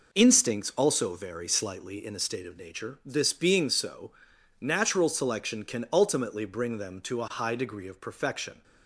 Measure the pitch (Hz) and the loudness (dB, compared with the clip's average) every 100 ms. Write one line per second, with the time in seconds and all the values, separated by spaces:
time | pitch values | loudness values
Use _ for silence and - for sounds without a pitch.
0 | _ 190 240 240 - 104 - - 143 - | _ 8 10 10 4 -2 -4 2 2 4
1 | 104 90 98 85 87 - 107 95 95 101 | -2 -4 -10 -10 -2 0 0 -6 -10 -10
2 | 110 101 - 107 87 85 85 85 107 135 | -8 -6 -6 -6 -10 -14 -14 -10 -10 -12
3 | - 139 139 - 175 190 139 - 92 69 | -4 2 2 2 4 4 4 0 -2 -10
4 | - _ - _ _ _ 127 175 220 190 | -16 _ -20 _ _ _ -2 -2 0 2
5 | 160 - 131 110 - 113 104 120 120 170 | 2 2 -2 -2 -6 -8 -8 -8 0 2
6 | 202 143 113 107 104 107 120 113 95 92 | 4 2 -2 -4 -6 -4 -4 -4 -8 -10
7 | - 120 113 - 117 123 127 107 92 - | -6 -6 -6 -4 -2 -2 -4 -6 -12 -10
8 | 113 - 139 - - - _ _ | -12 -4 -4 -4 -10 -12 _ _